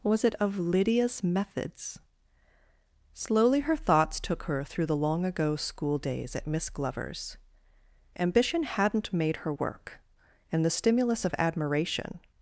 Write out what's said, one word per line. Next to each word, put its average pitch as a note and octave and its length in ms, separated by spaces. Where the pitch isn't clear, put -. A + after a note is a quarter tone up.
Was A3 200
it A#3 120
of G3+ 220
Lydia's G3+ 640
methods? - 760
Slowly A#3+ 480
her D4+ 140
thoughts D#3+ 440
took - 240
her C#3 200
through D#3+ 240
the D#3 80
long D#3 300
ago D#3+ 300
school D3 440
days B2+ 360
at C3 120
Miss D#3 220
Glover's. - 680
Ambition A#3 460
hadn't G#3 500
made D#3+ 240
her D#3 160
work, - 480
and D#3+ 120
the E3 60
stimulus A#3 560
of F3 120
admiration. D#3+ 840